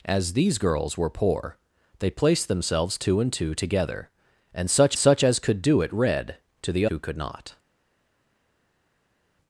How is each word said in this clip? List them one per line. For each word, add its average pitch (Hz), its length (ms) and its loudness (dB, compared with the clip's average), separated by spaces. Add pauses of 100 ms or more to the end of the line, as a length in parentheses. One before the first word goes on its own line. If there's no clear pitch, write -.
As 90 280 -2
these 156 240 2
girls 76 400 0
were 85 120 -2
poor, - 480 -2 (420)
they 95 100 0
placed 160 380 0
themselves 90 500 -2
two 98 220 0
and 127 120 0
two 80 220 -4
together, 85 560 -4 (440)
and 90 160 -4
such - 280 4
such 143 280 4
as 123 160 2
could 104 220 -2
do 131 200 4
it 76 100 -2
read 95 440 -2 (260)
to 92 100 -4
the 92 140 0
who 82 140 -2
could 78 180 -8
not. - 380 -10 (2000)